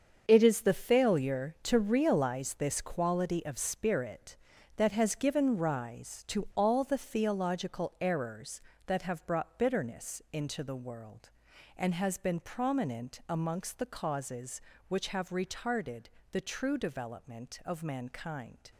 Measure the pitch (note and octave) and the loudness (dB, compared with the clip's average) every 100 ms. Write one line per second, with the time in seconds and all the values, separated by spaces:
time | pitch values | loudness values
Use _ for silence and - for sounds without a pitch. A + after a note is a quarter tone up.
0 | _ - - A3 A3+ G#3 G3 F#3 - B3 | _ -10 8 10 10 6 2 2 4 4
1 | B3 E3 C3 C3 C3+ - - A#3 G3+ B3 | 6 4 2 -2 -4 -8 2 4 6 4
2 | D#4+ F#3+ B2+ C3 C3+ - D3 - - - | 6 4 2 0 -6 -2 -2 -2 -6 -2
3 | E3+ F3 F3+ E3+ - B2 - - G#3+ E3+ | 0 2 0 -2 -4 -6 -6 -2 0 0
4 | A#2+ - - - - - - - G#3+ G#3 | -2 -10 -18 -20 -20 -20 -18 0 2 4
5 | A3 - C4+ D4 C4+ G#3+ E3 C3+ A#2+ A#2+ | 0 2 0 2 2 2 2 0 -4 -12
6 | A#2+ - - G#3 - - G#3 B3 C4+ C4+ | -14 -16 -6 -4 -2 2 4 2 0 -2
7 | - A3 G#3+ G3 F3+ F3+ F3+ - E3+ _ | -2 0 0 0 -2 -2 -4 -4 -6 _
8 | F#3 E3 A#2+ G#3+ C#3+ - - _ - F#3 | 0 0 -2 -8 -14 -16 -18 _ -4 -2
9 | F#3 E3+ - E3 - - B3 A#3+ A#2+ - | -2 -6 -2 -2 -2 0 0 2 -4 -8
10 | - - - D#3 D3 - C3+ C3 B2 A#2 | -12 -12 -8 -6 -4 -6 -6 -8 -8 -12
11 | A2 A2 - _ _ - - - F#3 E3+ | -14 -20 -20 _ _ -20 -20 -2 -2 0
12 | G3 F3+ F#3+ E3+ - - B3+ C#4 E3 A#2 | -2 0 -2 -2 -6 -2 0 2 0 -4
13 | B2 - - E3 E3 E3+ - - B3 - | -8 -12 -4 -2 -2 -4 -8 -8 -8 -4
14 | E3 C#3 C3+ B2 B2+ - - - - F#3 | -2 -2 -4 -10 -10 -12 -16 -20 -4 -4
15 | - G3 F3+ F3+ F#3 - A#3+ A#3+ C3+ A#2 | -2 -4 -2 -4 -4 -4 -2 -2 -4 -10
16 | - - _ F#3+ - - C4 C#4+ F3+ C3+ | -14 -20 _ -6 -6 -4 -2 0 -2 -4
17 | A#2 A#2 - A#2 B2+ - - E3+ D#3+ C3 | -8 -10 -12 -12 -12 -12 -8 -6 -4 -6
18 | B2 - E3+ D3 A2+ - - | -8 -8 -8 -8 -10 -18 -20